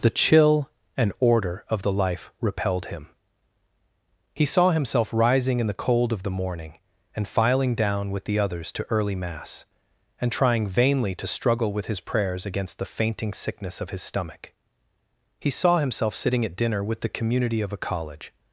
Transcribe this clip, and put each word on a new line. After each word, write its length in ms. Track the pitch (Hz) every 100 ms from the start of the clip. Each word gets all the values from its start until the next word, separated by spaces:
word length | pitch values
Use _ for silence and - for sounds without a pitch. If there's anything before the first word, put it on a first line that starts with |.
The 80 | 113
chill 600 | - - 156 151 151 139 _ _ -
and 160 | 107 -
order 460 | 120 117 95 90 -
of 160 | 110
the 80 | 98
life 400 | 98 92 87 - _
repelled 460 | 110 - 104 92 -
him. 220 | 82 71 _ _ _ _ _ _ _ _ _ _ _ _
He 120 | -
saw 260 | 151 - 180
himself 420 | 160 139 123 113
rising 460 | 113 117 131 127 123
in 80 | 110
the 80 |
cold 380 | 104 - 120 120
of 100 | 107
the 80 | 98
morning 480 | 95 92 87 80 - _ _ _ -
and 100 | 101
filing 480 | - 113 131 131
down 380 | 113 104 101 101
with 120 | 98
the 140 | - 104
others 320 | 101 87 82
to 140 | - -
early 260 | 110 104 95
mass 480 | 90 80 - - - _ _ _ _ _
and 100 | 123
trying 380 | - 131 117 104
vainly 480 | 92 131 139 104 92
to 100 | -
struggle 460 | - 123 117 110
with 140 | 104 98
his 120 | 104
prayers 480 | - 113 98 92 98
against 320 | 95 95 -
the 60 |
fainting 480 | - - 110 110 107
sickness 480 | - - - 95 -
of 100 | 95
his 100 | 98
stomach. 520 | - 98 85 - - _ _ _ _ _ _ _ _ _
He 100 | 147
saw 300 | - 175 175
himself 340 | 139 - 110
sitting 300 | - - 120
at 120 | 110 90
dinner 280 | 117 104
with 160 | 101 113
the 80 | 110
community 520 | - 113 123 123 113
of 120 | 101
a 100 | 101
college. 500 | - 87 80 73 - _ _